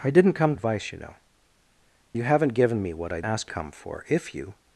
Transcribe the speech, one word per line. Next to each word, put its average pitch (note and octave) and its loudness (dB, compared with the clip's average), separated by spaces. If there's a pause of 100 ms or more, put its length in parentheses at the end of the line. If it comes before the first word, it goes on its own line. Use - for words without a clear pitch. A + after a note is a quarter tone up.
"I C3 2
didn't F3+ 6
come D#3 2
advice, A2+ -2
you - -16
know. - -16 (1000)
You A#2 -2
haven't D3 2
given A#2 4
me F2+ -4
what E2+ -8
I E2+ -4
ask A2 -4
come D2+ -8
for. - -14
If - -2
you C#2 -10 (220)